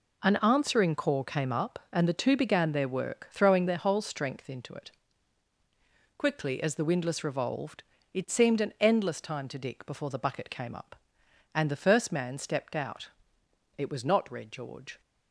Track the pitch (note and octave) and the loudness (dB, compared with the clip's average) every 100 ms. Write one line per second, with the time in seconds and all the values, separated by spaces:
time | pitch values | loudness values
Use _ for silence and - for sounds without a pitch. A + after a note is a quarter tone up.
0 | _ _ G3 G3+ G#3+ C4+ C#4+ A#3+ F3+ D3 | _ _ 2 4 4 4 4 2 2 2
1 | - C#3 C3 D3 C3 B2 E3 - _ F3+ | 0 0 0 -2 0 -2 -4 -8 _ 2
2 | E3+ E3+ C4 C4+ A#3+ F#3+ D#3+ D3 C3+ B2+ | 2 4 2 2 2 2 2 0 -2 -2
3 | B2 - - - G3 F#3 F3+ F3 G3+ G3+ | -4 -8 -14 4 6 6 2 0 0 0
4 | - - C#3 - - C3 - - - _ | -2 -4 -4 -4 -12 -12 -12 -16 -18 _
5 | _ _ _ _ _ _ _ _ _ _ | _ _ _ _ _ _ _ _ _ _
6 | _ - C#4+ - C#3+ C3 D#3+ D3 D#3 F3 | _ -4 -4 -2 -6 -2 -4 -2 0 0
7 | E3+ D#3 D3+ C3+ B2 A#2+ D3 - _ _ | 0 -4 -4 -2 -4 -4 -8 -14 _ _
8 | _ F#3+ - - A#3 A3+ G#3 - G#3+ A3+ | _ -8 -4 2 4 4 0 2 4 4
9 | F#3+ D3 - D3 C3+ C#3 C3 - - C#3 | 0 -4 -6 -6 -4 -8 -8 -10 -12 -8
10 | D3 C3 C#3 - - - A#2+ - - - | -6 -2 -4 -4 -12 -10 -8 -10 -16 -20
11 | _ _ _ _ _ D#3 D#3 C#3+ F#3+ A3+ | _ _ _ _ _ -2 0 2 4 4
12 | - D#3+ B2 C3+ - D3+ - D#3+ C3 - | 4 -4 -4 -8 -4 -4 -2 -6 -6 -8
13 | - _ _ _ _ _ _ - C#3+ C#3 | -18 _ _ _ _ _ _ -10 -6 -4
14 | B2 F#3+ - A#2+ A2 A#2+ A#2+ A#2+ C3+ - | 0 0 0 -12 -12 -12 -12 -12 -16 -20
15 | _ _ _ | _ _ _